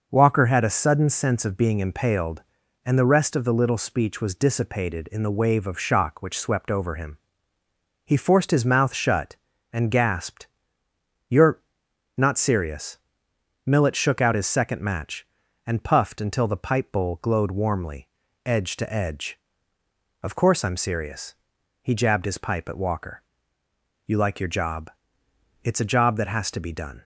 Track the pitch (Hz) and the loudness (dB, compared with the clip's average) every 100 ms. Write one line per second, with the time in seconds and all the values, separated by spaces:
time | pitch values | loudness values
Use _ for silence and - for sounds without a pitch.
0 | _ 127 143 151 120 127 110 - 151 147 | _ 4 6 6 4 4 2 0 2 4
1 | 151 - 135 120 110 95 117 104 95 - | 2 2 0 0 -2 0 0 2 -2 -2
2 | 123 101 82 82 _ _ _ _ 127 131 | 0 0 -2 -6 _ _ _ _ 0 2
3 | 127 147 147 151 120 117 120 113 - 123 | 4 4 2 -2 0 2 2 0 -2 -2
4 | 110 - 107 90 139 - 117 107 90 82 | -2 -2 -6 2 0 2 -4 -4 -4 -4
5 | 78 107 107 101 113 110 95 87 - 113 | -8 -4 -2 0 2 2 -2 -6 0 2
6 | 78 - 92 - - 104 - 101 87 78 | 2 -4 -10 -8 -2 -4 -2 -4 -4 -6
7 | 78 73 _ _ _ _ _ _ _ _ | -10 -14 _ _ _ _ _ _ _ _
8 | _ 143 - 190 - 147 120 127 135 - | _ 0 4 2 4 0 2 2 2 0
9 | - 87 - - _ _ _ 117 113 104 | 0 0 -2 -16 _ _ _ -4 0 2
10 | 117 90 - _ - _ _ _ _ _ | 2 -2 -8 _ -20 _ _ _ _ _
11 | _ _ _ 123 160 - _ _ _ _ | _ _ _ 4 4 4 _ _ _ _
12 | _ - 135 131 - 110 82 76 - - | _ 0 0 2 2 2 0 -8 -14 -16
13 | _ _ _ _ _ _ - 143 143 - | _ _ _ _ _ _ 2 4 4 2
14 | 151 131 120 113 - 135 117 110 101 87 | -2 2 2 2 0 -2 -2 -4 -4 -4
15 | 76 - _ _ _ _ - 117 - 151 | -8 -14 _ _ _ _ -4 -4 2 2
16 | 110 - 104 131 113 101 - 131 - 101 | 2 -4 -6 -2 -2 -2 -2 -4 -2 -2
17 | 90 85 117 110 101 95 107 98 82 69 | -2 -2 0 2 0 0 -2 -2 -4 -10
18 | - _ _ _ - 113 90 - 113 110 | -16 _ _ _ -2 -2 -2 -6 -4 -2
19 | 87 76 - - _ _ _ _ _ _ | -4 -6 -12 -14 _ _ _ _ _ _
20 | _ _ - - 180 180 95 90 - 85 | _ _ -10 0 2 2 -2 -4 -4 -4
21 | 76 - - _ _ _ _ _ - 120 | -6 -12 -16 _ _ _ _ _ -4 0
22 | 117 104 98 - - 90 - - 92 82 | 2 2 -2 -6 -4 -4 -6 -6 -4 -4
23 | - - _ _ _ _ _ _ _ _ | -8 -16 _ _ _ _ _ _ _ _
24 | - 107 101 - 92 95 82 80 80 _ | -4 0 0 -2 -4 -2 -4 -6 -10 _
25 | _ _ _ _ _ _ 120 - 107 127 | _ _ _ _ _ _ -6 -4 0 2
26 | 120 107 98 113 - 101 85 80 76 60 | 2 0 -4 -4 -4 -8 -8 -8 -10 -12